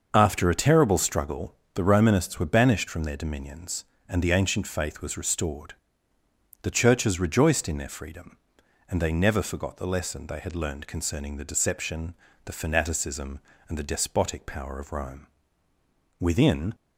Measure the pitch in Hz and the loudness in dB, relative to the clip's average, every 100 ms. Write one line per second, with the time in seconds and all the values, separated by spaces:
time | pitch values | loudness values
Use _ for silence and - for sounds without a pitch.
0 | _ 107 104 - 87 82 139 160 127 87 | _ 4 4 4 2 4 6 6 6 4
1 | - - 71 69 87 _ _ - 90 101 | 2 -2 -4 -6 -8 _ _ -2 4 6
2 | 113 98 - - 82 113 127 104 - 85 | 6 4 0 -6 2 4 4 2 -2 -6
3 | 78 73 78 73 71 73 90 - _ _ | -6 -4 -6 -6 -10 -14 -12 -12 _ _
4 | _ 92 87 90 95 104 87 - 76 - | _ -2 4 4 2 -2 -4 -4 -4 -6
5 | 76 - - - 85 71 76 - _ _ | -10 -8 -6 -4 -4 -6 -14 -20 _ _
6 | _ _ _ _ _ _ 98 - 120 123 | _ _ _ _ _ _ -6 2 4 4
7 | 113 87 90 120 160 143 - 73 67 - | 2 0 0 4 4 2 -4 -6 -8 -12
8 | 78 85 - _ _ _ _ _ _ 90 | -14 -16 -20 _ _ _ _ _ _ -2
9 | 82 80 98 107 - 80 69 - 92 92 | 0 4 4 2 -2 -6 -8 -8 -4 -4
10 | 87 73 76 76 85 85 76 69 - 82 | -4 -10 -10 -8 -6 -6 -6 -8 -10 -8
11 | - 76 71 73 71 87 - - - 80 | -6 -8 -8 -10 -6 -2 -2 -2 -6 -6
12 | 82 - _ _ - - 85 80 76 82 | -8 -12 _ _ -14 -8 0 0 0 -4
13 | 80 71 69 69 _ _ _ 78 73 78 | -6 -8 -10 -12 _ _ _ -8 -6 -4
14 | - 101 90 - - 80 69 67 71 76 | -2 0 -2 -4 -12 -10 -10 -10 -8 -8
15 | 67 69 - _ _ _ _ _ _ _ | -8 -12 -20 _ _ _ _ _ _ _
16 | _ _ 87 85 147 73 90 - _ | _ _ 0 4 4 4 -4 -8 _